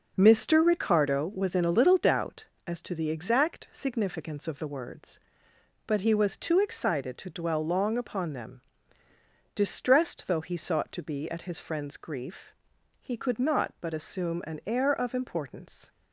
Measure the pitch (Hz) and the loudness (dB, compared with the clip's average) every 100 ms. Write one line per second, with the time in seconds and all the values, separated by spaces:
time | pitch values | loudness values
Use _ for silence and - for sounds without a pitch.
0 | _ - 202 226 - 311 330 339 - 170 | _ 6 8 8 6 4 6 2 2 4
1 | 143 139 160 214 190 180 170 175 320 370 | 4 2 0 -2 0 2 2 4 6 6
2 | 185 127 95 - - _ - 170 - 160 | 4 2 -2 -8 -20 _ -8 -8 -6 -4
3 | 156 160 180 240 320 - - - 269 226 | -2 -2 0 0 0 -4 -16 -6 -4 -2
4 | 196 - 160 147 - 139 151 139 127 - | -2 -4 -8 -6 -6 -6 -6 -6 -8 -10
5 | - - _ _ _ _ _ _ - 208 | -14 -18 _ _ _ _ _ _ -2 0
6 | 208 208 208 - - 349 415 - 226 156 | 2 2 2 -2 0 2 2 0 0 0
7 | 127 127 185 165 165 160 156 180 208 233 | -4 -8 -10 -6 -2 0 0 0 0 -2
8 | 233 202 170 135 113 120 _ _ _ _ | -4 -4 -4 -6 -10 -14 _ _ _ _
9 | _ _ _ _ _ - 202 - - 277 | _ _ _ _ _ -2 -2 0 4 4
10 | 330 - - 160 - 175 - 160 - - | 4 -6 -2 -2 -2 -6 -2 -2 -2 -8
11 | 160 143 151 165 - 165 - 156 143 - | -6 -6 -6 -6 -6 -10 -6 -6 -6 -10
12 | - 139 131 - - _ _ _ _ _ | -8 -6 -6 -12 -20 _ _ _ _ _
13 | - 233 262 233 269 254 98 _ 165 156 | -8 -4 -2 0 2 2 0 _ -6 -6
14 | - - 175 170 - 156 - 240 269 - | -6 -4 -2 -2 -4 -6 -4 0 0 0
15 | 240 254 254 165 143 123 165 - - _ | -2 -4 -4 -4 -6 -12 -16 -20 -20 _
16 | _ | _